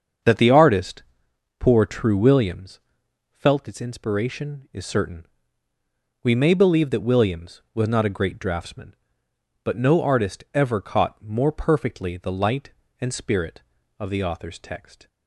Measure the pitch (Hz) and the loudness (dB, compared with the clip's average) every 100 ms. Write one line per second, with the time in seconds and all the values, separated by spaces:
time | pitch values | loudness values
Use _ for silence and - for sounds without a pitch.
0 | _ _ - 107 117 139 160 98 92 - | _ _ 0 4 6 8 6 4 -4 -16
1 | _ _ _ _ _ _ 127 117 104 - | _ _ _ _ _ _ 2 4 2 -2
2 | 113 101 120 139 98 87 95 - _ _ | -2 2 4 4 0 -6 -16 -20 _ _
3 | _ _ _ _ 147 143 - - 123 - | _ _ _ _ 0 0 -4 -12 -12 -8
4 | 113 101 123 - 147 143 - 95 - 107 | -4 -2 -4 -6 -12 -12 -14 -14 -4 -4
5 | 87 85 - _ _ _ _ _ _ _ | -4 -10 -18 _ _ _ _ _ _ _
6 | _ _ 123 117 147 185 190 160 147 120 | _ _ -2 2 2 4 4 2 0 -2
7 | 107 123 104 85 85 - _ 113 107 117 | 0 2 2 -2 -14 -20 _ -4 0 0
8 | 107 95 95 - 95 85 - - 82 _ | -2 -2 -4 -4 -6 -6 -8 -18 -20 _
9 | _ _ _ _ _ _ - 104 127 165 | _ _ _ _ _ _ -8 -2 2 2
10 | 135 131 98 - - 143 135 110 - 107 | 2 0 -2 -6 -6 -2 -2 -2 -2 0
11 | 90 _ 104 110 143 - - 151 120 - | 0 _ -8 -2 -2 -2 -2 0 -2 -6
12 | 90 90 95 95 101 135 - _ _ _ | -10 -8 -8 -2 -2 -2 -8 _ _ _
13 | 127 - - 101 80 - _ _ _ _ | -8 -8 -4 -4 -4 -12 _ _ _ _
14 | 101 98 92 82 85 - - 87 _ - | -6 -4 -4 -6 -12 -16 -14 -14 _ -20
15 | _ _ | _ _